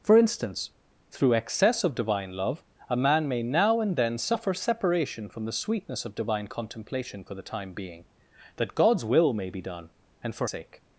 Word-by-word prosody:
For 215 +1 +9
instance 230 - +2 0.4
through 130 -3 +3
excess 205 - +3
of 170 -8 +1
Divine 105 -5 -1
love 95 - -3 0.3
a 125 - +1
man 145 +4 +4
may 125 -3 -1
now 170 - +3
and 210 -5 0
then 115 -2 +1
suffer 200 - 0
separation 175 - -1
from 110 -1 -8
the 110 - -4
sweetness 215 -2 -2
of 120 - -9
Divine 105 -1 -2
contemplation 110 -1 -7
for 100 - -10
the 95 - -11
time 100 -4 -7
being, 85 -3 -10 0.5
that - - -3
God's - - +4
will 140 +6 +5
may 95 -5 -4
be 95 - -7
done 85 -2 -10 0.3
and - - -4
for - - -2
Sake. - - -7
120 Hz, 185 wpm, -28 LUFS, -, 0.5 s, For